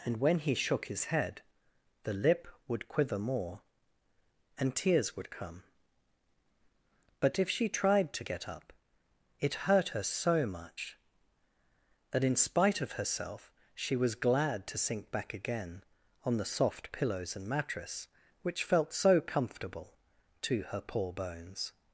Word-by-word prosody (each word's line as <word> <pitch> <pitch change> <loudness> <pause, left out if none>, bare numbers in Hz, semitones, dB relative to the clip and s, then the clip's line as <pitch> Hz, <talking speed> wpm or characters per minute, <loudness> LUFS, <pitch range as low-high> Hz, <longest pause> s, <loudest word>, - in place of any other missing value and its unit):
And 120 -2 -2
when 155 +6 +5
he 150 -3 +1
shook - - +1
his - - -2
head, - - -1 0.6
the 105 - -3
lip 165 - +3 0.2
would 120 -2 -4
quiver 145 -9 0
more, 105 -5 -3 1.0
and 130 -1 0
tears 165 - +3
would - - -9
come. 85 +2 -11 1.6
But 135 +6 +3
if 190 -2 +2
she 230 -3 +2
tried 195 -4 +4
to - - -4
get - - -6
up, - - -11 0.7
it 145 0 -1
hurt 195 -2 +6
her 105 -3 -4
so 165 - +3
much, 85 -5 -8 1.1
that 130 0 +1
in 130 -1 +4
spite 185 +6 +5
of 130 - -4
herself - - -3 0.2
she 135 - -1
was 125 -3 +2
glad 125 -3 +2
to - - -6
sink 105 -3 -1
back 105 +1 -4
again 100 -4 -6 0.4
on 120 -2 +1
the 100 - -2
soft - - 0
pillows 90 0 -2
and 100 0 -9
mattress, 145 +2 -3 0.3
which 175 0 -1
felt 165 -5 +3
so 190 -3 +7
comfortable 135 -6 -5 0.5
to - - 0
her - - -6
poor 90 -2 -3
bones. 90 0 -6
125 Hz, 145 wpm, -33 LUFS, 100-160 Hz, 1.6 s, so